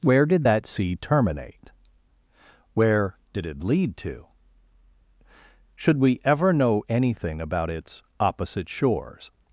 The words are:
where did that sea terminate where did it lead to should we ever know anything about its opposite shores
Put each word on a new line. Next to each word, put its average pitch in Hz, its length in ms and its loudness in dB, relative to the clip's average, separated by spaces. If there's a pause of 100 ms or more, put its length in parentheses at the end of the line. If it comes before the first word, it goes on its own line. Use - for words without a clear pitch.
where 135 220 4
did 160 200 0
that 110 220 2
sea 90 300 -2
terminate 87 760 -2 (1000)
where 107 440 2 (160)
did 90 120 -6
it 76 180 -8
lead 135 340 -2
to 65 300 -12 (1500)
should 156 240 0
we 131 240 4
ever 151 300 2
know 120 340 2
anything 113 540 -2
about 82 280 -4
its - 340 -10 (160)
opposite - 500 -2
shores - 600 -4 (220)